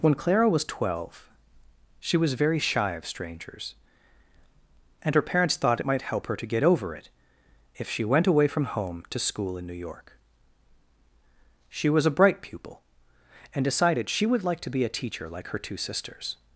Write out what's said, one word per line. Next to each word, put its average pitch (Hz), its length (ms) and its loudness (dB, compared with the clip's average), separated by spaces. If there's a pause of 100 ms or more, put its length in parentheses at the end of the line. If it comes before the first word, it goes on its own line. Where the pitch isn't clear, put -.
When 156 140 6
Clara 214 340 4
was 160 160 2
twelve, 85 640 -6 (680)
she - 180 0
was 160 160 2
very 151 240 2
shy 104 360 0
of 82 120 -10
strangers, - 720 -12 (1300)
and 151 100 0
her 151 80 6
parents - 360 -2
thought 120 220 2
it 139 60 -6
might 135 200 -2
help - 240 -4
her 110 100 -4
to 113 100 -10
get 113 160 0
over 113 320 2
it 78 160 -16 (680)
if - 140 -8
she - 160 -4
went 147 220 4
away 147 200 6
from 143 180 0
home 90 440 -4
to 123 100 -6
school 92 380 -4
in 90 80 -8
New 87 140 -8
York. - 400 -12 (1500)
She - 220 -2
was 151 160 4
a 160 60 6
bright 190 320 6
pupil - 400 -14 (720)
and 135 100 0
decided 139 420 2
she - 200 0
would 226 180 2
like 175 160 -2
to 131 100 -8
be 127 140 2
a 110 40 -2
teacher 82 420 -6
like 87 160 -10
her 104 120 -4
two - 180 -8
sisters. - 600 -8 (180)